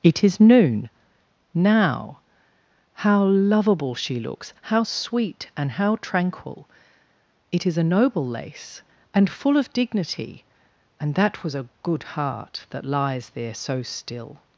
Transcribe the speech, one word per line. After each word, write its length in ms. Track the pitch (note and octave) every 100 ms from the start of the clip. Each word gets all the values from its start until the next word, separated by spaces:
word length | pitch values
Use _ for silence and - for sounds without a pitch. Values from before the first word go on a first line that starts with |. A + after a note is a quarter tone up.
It 200 | E3+ -
is 160 | G3+ -
noon, 500 | A3 B3 D#3+ G#2+ A#2 _ _ _ _ _ _
now. 680 | E3+ F#3+ A3 F3+ A#2 A2 - _ _ _ _ _ _ _
How 300 | - G3+ G#3
lovable 720 | G3 G3 G3+ G#3 G#3+ F3 C#3
she 260 | A#2+ - B2
looks, 320 | A2+ - - -
how 200 | - A3
sweet 680 | A3+ - - A#3+ G#3+ - - -
and 160 | C#3+
how 240 | A#2+ G3+ A3
tranquil! 720 | - F#3 F3+ - - - - _ _ _ _ _ _ _ _
It 160 | F3 F#3
is 100 | E3
a 60 |
noble 420 | E3 F#3 C4 E3+
lace, 580 | B2+ A#2 - - - - _ _ _
and 160 | G3 G3
full 280 | - C#4 C#4+
of 160 | C4
dignity; 720 | - B3 G#3 D#3+ - B2 - _ _ _ _ _ _
and 140 | D3
that 280 | D3 G#3 -
was 100 | E3
a 140 | C3+ B2 _
good 320 | F3 D#3 -
heart 500 | - C#3+ A2 - - -
that 140 | C#3
lies 460 | C3+ C#3+ C#3 C3 -
there 240 | - A#2
so 280 | G#2+ - C3
still. 600 | A#2+ - - A#2+ A2+ D3 _